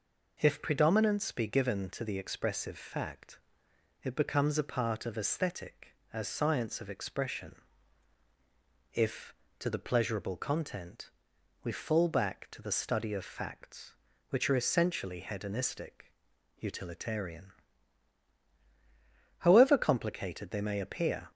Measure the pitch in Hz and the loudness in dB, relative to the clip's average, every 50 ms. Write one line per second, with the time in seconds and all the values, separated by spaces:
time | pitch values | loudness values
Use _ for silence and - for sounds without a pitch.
0 | _ _ _ _ _ _ _ _ - 151 - - - - 151 139 151 160 190 214 | _ _ _ _ _ _ _ _ 2 2 2 2 -4 -4 2 4 6 6 6 6
1 | 220 214 208 202 - - - - 113 107 - 135 131 127 107 98 95 92 - - | 4 4 2 0 -2 -4 -2 -2 -2 2 2 2 2 2 0 0 -2 -4 -6 -6
2 | 120 107 98 95 95 - - - - 110 98 - - 101 90 - - - - 156 | -4 -2 -2 -4 -4 -6 -6 -2 -2 -2 -2 -2 -6 -8 -10 -10 -14 -8 -6 -4
3 | 120 80 73 _ - - - - _ _ _ _ _ _ _ _ _ _ _ _ | -4 -4 -8 _ -18 -20 -20 -20 _ _ _ _ _ _ _ _ _ _ _ _
4 | - 131 127 - 147 - - 147 143 147 143 151 139 - - 135 120 117 110 - | -6 -4 0 0 0 2 4 2 2 4 2 0 -2 -2 -2 0 2 2 0 0
5 | - 117 104 110 101 - - - 185 180 - - - - _ _ - - _ _ | -4 -6 -4 -2 -2 -2 0 0 -2 -2 -2 -6 -12 -12 _ _ -20 -20 _ _
6 | _ _ - 113 110 - - - 151 156 156 131 117 107 - - 107 98 98 - | _ _ -6 -6 -6 -4 -2 0 2 2 2 2 0 -2 -6 -10 -8 -8 -8 -8
7 | - - _ 143 135 123 - - - 82 - - _ _ _ _ _ _ _ _ | -10 -6 _ -4 -4 -4 -6 -8 -10 -12 -16 -18 _ _ _ _ _ _ _ _
8 | _ _ _ _ _ _ _ _ _ _ _ _ _ _ _ _ _ _ _ 120 | _ _ _ _ _ _ _ _ _ _ _ _ _ _ _ _ _ _ _ 2
9 | 113 110 - - - - - _ _ _ _ _ - 120 110 101 - - 127 120 | 2 2 2 -8 -16 -18 -20 _ _ _ _ _ -4 -2 -2 -2 -2 2 2 2
10 | 113 - 117 98 - 101 92 - - - 147 165 151 - - 98 87 87 107 - | 2 2 -2 -2 -2 -4 -4 -4 -2 -2 0 0 0 -4 -6 -8 -10 -10 -14 -16
11 | - - _ _ _ _ _ _ _ _ _ _ - 117 107 - - - 156 165 | -18 -20 _ _ _ _ _ _ _ _ _ _ -6 -6 -6 -6 -2 2 4 4
12 | 175 170 151 135 107 95 - _ - _ - - 107 107 95 - - - 123 110 | 4 4 2 2 0 0 -2 _ -16 _ -16 -10 -6 -4 -4 -4 -2 0 -2 -2
13 | 107 107 104 98 - - - - 104 85 - _ - _ - - - - - _ | 0 -2 -4 -4 -6 -8 -8 -6 -6 -6 -6 _ -18 _ -18 -18 -18 -18 -20 _
14 | _ _ _ _ _ _ - 127 - - 135 127 - - - 175 170 180 170 - | _ _ _ _ _ _ -4 -2 2 2 2 2 2 2 2 2 2 2 0 -4
15 | - 92 90 90 - - 107 92 - 101 101 120 135 - - - 85 - _ _ | -6 -8 -8 -8 -8 -8 -8 -6 -4 -4 -2 -2 -2 -4 -4 -6 -12 -12 _ _
16 | - _ _ _ _ _ _ _ _ _ _ _ - 101 - - 95 87 85 _ | -20 _ _ _ _ _ _ _ _ _ _ _ -6 -6 -6 -6 -8 -8 -8 _
17 | - 117 110 107 98 87 82 80 95 98 - - _ _ _ _ _ _ _ _ | -6 -4 -4 -4 -4 -6 -8 -12 -14 -18 -20 -20 _ _ _ _ _ _ _ _
18 | _ _ _ _ _ _ _ _ _ _ _ _ _ _ _ _ _ _ _ _ | _ _ _ _ _ _ _ _ _ _ _ _ _ _ _ _ _ _ _ _
19 | _ _ _ _ _ _ _ _ - 175 185 226 262 269 294 247 - - 131 120 | _ _ _ _ _ _ _ _ 6 8 10 10 10 10 6 4 6 2 2 2
20 | - 110 - - - 92 85 - 101 92 - 104 101 104 104 101 95 - - - | 0 -4 -4 -4 -4 -4 -4 -6 -8 -6 -4 -2 -2 0 0 -2 -4 -4 -4 -2
21 | 170 151 92 - - - _ | 0 0 0 -2 -8 -14 _